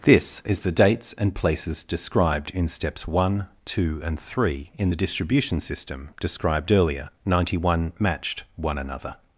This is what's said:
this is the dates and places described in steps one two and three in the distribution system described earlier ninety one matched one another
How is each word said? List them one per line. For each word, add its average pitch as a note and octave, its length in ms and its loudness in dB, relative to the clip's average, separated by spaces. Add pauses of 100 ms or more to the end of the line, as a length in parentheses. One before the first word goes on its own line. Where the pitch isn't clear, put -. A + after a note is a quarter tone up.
this - 420 6
is G2+ 160 0
the F#2+ 100 -2
dates G#2 420 4
and G2+ 220 -2
places D#2+ 480 -2
described E2 720 0
in F2+ 120 0
steps - 400 -6
one F#2 420 0 (160)
two D#2 380 -2
and D#2+ 160 -2
three D#2 560 -4
in G2 140 0
the F2 80 2
distribution F#2 640 0
system C#2+ 520 -8 (100)
described D#2 500 0
earlier D#2+ 380 4 (160)
ninety F2 440 2
one E2 300 2
matched - 460 -2 (100)
one D#2 240 -4
another C2+ 400 -8 (180)